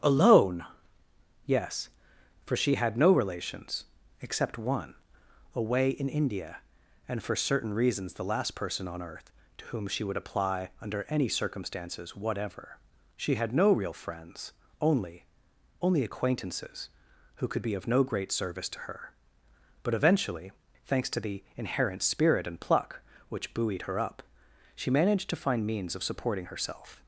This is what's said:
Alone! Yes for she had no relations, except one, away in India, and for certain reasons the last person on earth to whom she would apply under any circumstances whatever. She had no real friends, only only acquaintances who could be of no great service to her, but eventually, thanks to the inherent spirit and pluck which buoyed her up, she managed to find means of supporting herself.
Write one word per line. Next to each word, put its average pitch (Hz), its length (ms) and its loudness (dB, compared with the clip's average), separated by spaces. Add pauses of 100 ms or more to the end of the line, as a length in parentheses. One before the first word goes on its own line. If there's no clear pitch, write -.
Alone! 139 600 8 (800)
Yes - 440 -2 (540)
for - 140 -2
she 139 180 2
had 110 220 0
no 165 160 8
relations, 95 720 -2 (340)
except - 380 -4
one, 117 380 -4 (600)
away 127 360 2
in 135 180 -4
India, 104 480 -2 (500)
and 120 160 -4
for 113 120 0
certain 113 360 0
reasons 101 440 0
the 98 100 -6
last 110 300 -2
person 95 340 -4
on 87 120 -6
earth 80 300 -12 (260)
to - 80 -16
whom 104 220 -6
she - 160 -4
would 98 140 -2
apply 95 520 0 (120)
under 104 260 -4
any 147 220 2
circumstances 90 880 -4
whatever. 101 640 -4 (360)
She - 200 0
had 113 180 -2
no 185 180 6
real 98 220 2
friends, 82 600 -10 (280)
only 104 440 0 (560)
only 180 220 4
acquaintances - 840 -4 (460)
who 127 120 -2
could 110 160 -2
be 107 140 -2
of 95 120 -4
no 123 160 4
great 104 280 0
service 90 380 -4
to - 100 -10 (100)
her, - 240 -12 (680)
but 113 120 0
eventually, 101 560 2 (340)
thanks 131 240 0
to 117 120 -4
the 101 220 -4 (140)
inherent 104 460 -2
spirit 143 440 2
and 85 140 -6
pluck - 400 0 (260)
which - 260 -8
buoyed 107 300 0
her 95 160 -4
up, 107 240 -6 (540)
she - 120 -4
managed 180 400 4
to - 140 -6
find 117 240 0
means 104 260 -4
of 92 120 -8
supporting 98 420 -4
herself. - 500 -10 (100)